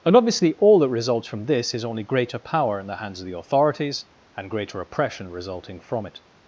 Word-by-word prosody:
And 170 - +6
obviously 230 -9 +6
all 210 +1 +8
that 140 - +3
results 115 -1 -1
from 105 -2 -9
this 120 +1 0
is 120 0 -5
only 115 -2 -6
greater 120 +1 -1
power 120 -6 -1
in 95 - -13
the 100 - -8
hands 100 -4 -10
of 90 - -11
the 90 -1 -10
authorities, 145 - 0 0.3
and 95 -1 -10
greater 105 -2 -6
oppression 95 - -4
resulting 90 +1 -11
from - - -6
it. - - -14
115 Hz, 215 wpm, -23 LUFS, 100-140 Hz, 0.3 s, all